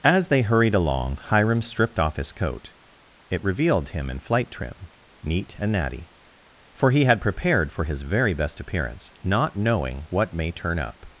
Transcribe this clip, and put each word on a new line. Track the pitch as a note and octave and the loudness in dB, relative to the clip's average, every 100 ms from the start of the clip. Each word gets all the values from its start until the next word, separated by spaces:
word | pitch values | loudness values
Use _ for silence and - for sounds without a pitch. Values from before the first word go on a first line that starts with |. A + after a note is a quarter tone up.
As | C#3 F#3 E3+ | 4 4 4
they | C#3 | 2
hurried | G#2 A2+ A2+ | 4 4 4
along | G2 D#2+ C2 B1+ C#2 | 4 2 0 -2 -6
Hiram | - G#2+ G#2+ A#2 | 0 2 4 0
stripped | A2 - A2 - | -2 0 0 2
off | D#2 | 0
his | D2 C#2 | -2 -8
coat. | - D#2+ A#1 - - - - - - - | -2 -4 -4 -12 -20 -20 -20 -20 -20 -6
It | F2+ | -2
revealed | F#2+ F#2+ E3 G#2+ C#2+ | 0 2 2 2 0
him | E2+ C2+ | -4 -4
in | C2 | -6
flight | - A#2 B2 | 0 0 0
trim, | - B1+ - F2+ - - - | -8 -10 -10 -18 -20 -20 -10
neat | D2+ E2+ - - | -2 -2 -2 -4
and | G#2 | -2
natty, | G#2 C#2 B1+ - - - _ - - - | 0 -2 -6 -14 -20 -20 _ -20 -20 -20
for | - C3 | 0 2
he | C#3 | 4
had | B2+ A2+ | 4 4
prepared | G#2+ - F2+ B2+ D2 | 2 -2 0 2 0
for | - | -2
his | D#2 C#2+ | -4 -4
very | C#2 G#2 B2 | -2 0 0
best | D2+ D2+ - | 0 -4 -4
appearance, | - F2+ B1 A1+ - - | -6 -4 -4 -8 -14 -8
not | F#2 G#2 D3 | 0 0 0
knowing | G2+ A2 A2 C2 C2+ D2+ | 0 0 2 0 -6 -4
what | F2+ A2 | -2 0
may | E2 D#2+ | -2 -4
turn | - E2+ E2 | -4 -4 -2
up. | A#1 - - - | -4 -10 -20 -20